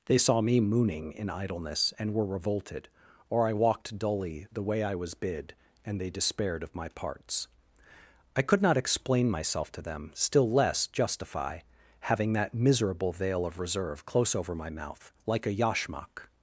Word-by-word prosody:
They 130 Hz, -, +6 dB
saw 115 Hz, -2 st, +6 dB
me 120 Hz, +3 st, +4 dB
mooning 105 Hz, -9 st, +1 dB
in 105 Hz, -2 st, -6 dB
idleness 90 Hz, -4 st, -1 dB
and 105 Hz, -1 st, -3 dB
were 110 Hz, 0 st, +1 dB
revolted; 100 Hz, +1 st, -5 dB, 0.4 s
or 115 Hz, 0 st, +3 dB
I 110 Hz, -, 0 dB
walked 110 Hz, -1 st, +1 dB
dully 95 Hz, -5 st, -3 dB
the 105 Hz, -, -5 dB
way 105 Hz, +2 st, 0 dB
I 100 Hz, -2 st, -1 dB
was 90 Hz, -1 st, -5 dB
bid -, -, -6 dB, 0.3 s
and 100 Hz, -2 st, -5 dB
they 95 Hz, -, -4 dB
despaired -, -, +1 dB
of -, -, -12 dB
my -, -, -8 dB
parts. -, -, -3 dB, 0.9 s
I 130 Hz, -, +5 dB
could 200 Hz, +9 st, +3 dB
not 165 Hz, -6 st, +6 dB
explain 125 Hz, -1 st, +3 dB
myself 80 Hz, -8 st, -1 dB
to -, -, -10 dB
them, 80 Hz, -1 st, -9 dB
still 135 Hz, -, +4 dB
less 140 Hz, +4 st, +4 dB
justify, -, -, -2 dB, 0.4 s
having 110 Hz, -1 st, +1 dB
that 105 Hz, -2 st, 0 dB
miserable 110 Hz, -8 st, +3 dB
veil 90 Hz, 0 st, -2 dB
of 85 Hz, +1 st, -7 dB
reserve 90 Hz, -4 st, -3 dB
close 120 Hz, -3 st, +3 dB
over 90 Hz, -1 st, -4 dB
my 80 Hz, 0 st, -8 dB
mouth, 75 Hz, -2 st, -11 dB
like 110 Hz, 0 st, -1 dB
a 105 Hz, -, 0 dB
yashmak. 110 Hz, 0 st, -2 dB
105 Hz, 170 wpm, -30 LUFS, 90-115 Hz, 0.9 s, They